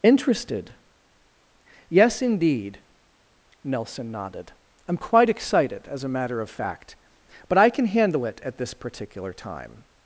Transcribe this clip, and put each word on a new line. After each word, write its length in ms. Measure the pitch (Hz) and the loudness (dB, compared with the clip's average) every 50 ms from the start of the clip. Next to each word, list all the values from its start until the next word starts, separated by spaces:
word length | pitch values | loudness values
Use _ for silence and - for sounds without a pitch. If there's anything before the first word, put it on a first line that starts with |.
| - | 8
"Interested? 680 | 220 269 269 - 277 220 - - - 131 98 82 - - _ _ _ _ _ _ _ _ _ _ _ _ _ _ _ _ _ _ _ - - _ _ | 6 6 6 4 0 0 0 -2 -6 -6 -6 -6 -10 -20 _ _ _ _ _ _ _ _ _ _ _ _ _ _ _ _ _ _ _ -20 -20 _ _
Yes, 320 | 165 185 214 240 233 - | 6 6 6 6 4 0
indeed." 580 | 254 247 220 175 165 160 143 117 98 101 98 - _ _ _ _ _ _ _ _ _ _ _ _ _ _ _ _ - | 0 0 0 2 2 0 0 0 -4 -8 -12 -14 _ _ _ _ _ _ _ _ _ _ _ _ _ _ _ _ -6
Nelson 480 | 139 135 117 113 - - - 120 113 | -4 -4 -4 -4 -8 -10 -12 -12 -10
nodded. 420 | 107 104 98 95 - 90 90 - - _ _ _ _ _ _ | -8 -8 -10 -10 -10 -12 -14 -16 -20 _ _ _ _ _ _
"I'm 100 | - 175 | -6 -6
quite 320 | 175 - - - 226 247 226 | -6 -4 4 4 6 6 4
excited, 580 | 220 - - - - 175 143 127 101 98 - | 2 -4 -4 0 2 2 2 2 -4 -10 -12
as 160 | - 143 131 135 | -12 -10 -8 -6
a 60 | 135 | -4
matter 320 | 127 127 127 120 123 113 | -4 -4 -4 -4 -4 -6
of 80 | 107 104 | -6 -8
fact, 460 | - - 113 98 85 - - - - _ _ _ _ _ _ _ - - - | -8 -6 -6 -6 -6 -10 -16 -20 -20 _ _ _ _ _ _ _ -20 -20 -6
but 100 | _ 180 | _ 4
I 120 | 190 208 240 | 6 6 6
can 160 | 233 - 247 | 4 0 -2
handle 400 | 208 196 226 220 196 156 139 120 | 0 2 2 2 2 2 0 -2
it 160 | 110 101 - - | -4 -6 -8 -12
at 140 | 131 120 | -12 -8
this 160 | - 127 113 - | -8 -8 -8 -8
particular 600 | - - 123 - - 107 101 - 98 92 95 90 | -10 -12 -12 -10 -10 -14 -12 -10 -10 -10 -10 -10
time." 520 | - - 104 85 71 60 55 58 110 - _ _ _ _ | -10 -12 -12 -12 -12 -14 -16 -18 -20 -20 _ _ _ _